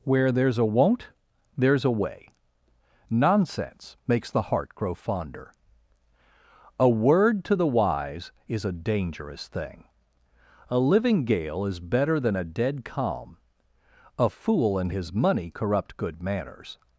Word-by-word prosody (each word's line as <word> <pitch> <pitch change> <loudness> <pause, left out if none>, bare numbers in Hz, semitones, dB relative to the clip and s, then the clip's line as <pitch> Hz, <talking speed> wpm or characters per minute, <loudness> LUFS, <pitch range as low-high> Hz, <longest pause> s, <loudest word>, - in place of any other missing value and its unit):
Where 130 -1 +3
there's 130 -1 +2
a 120 - +4
won't 135 - +3 0.5
there's 135 +1 +4
a 130 - +4
way. 105 -5 -4 0.8
Nonsense 170 - +1
makes 120 -2 0
the - - +1
heart - - -3
grow - - -4
fonder. - - -7 1.3
A 130 -1 +7
word 170 - +4
to 205 - +3
the 175 -4 +2
wise 95 - -1 0.2
is 110 -2 -4
a 100 - -1
dangerous 85 -6 -5
thing. - - -9 0.9
A 125 - +1
living 200 - +4
gale 95 -4 -1
is 95 -3 -4
better 135 - +1
than 115 -7 0
a 95 - -2
dead 120 - -3
calm. - - -6 0.8
A - - +3
fool 110 - 0
and 90 -1 -3
his 90 -2 -6
money 105 - +1
corrupt 100 0 -3
good 80 +1 -6
manners. 95 -8 -7
115 Hz, 140 wpm, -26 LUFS, 95-135 Hz, 1.3 s, A